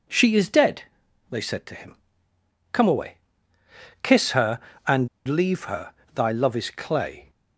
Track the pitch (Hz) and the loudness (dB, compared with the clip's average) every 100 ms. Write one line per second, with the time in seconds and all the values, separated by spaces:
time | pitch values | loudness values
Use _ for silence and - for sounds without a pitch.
0 | _ - 233 214 190 302 247 - - _ | _ 0 4 4 4 4 2 -2 -20 _
1 | _ _ _ 117 - 95 - - - - | _ _ _ -10 -6 -8 -10 -18 -18 -20
2 | _ _ _ _ _ _ _ - 214 123 | _ _ _ _ _ _ _ 2 2 2
3 | - - _ _ _ _ _ - - _ | -4 -16 _ _ _ _ _ -20 -20 _
4 | - 262 - 131 110 117 - - - 135 | 4 4 4 0 0 -2 -10 -8 0 2
5 | 123 _ 131 156 185 185 - 90 87 _ | 0 _ -4 0 0 -2 -6 -8 -10 _
6 | _ - 113 113 131 113 - - - 151 | _ -2 -2 0 0 0 -8 -12 -4 -4
7 | 78 73 - _ _ | -4 -10 -20 _ _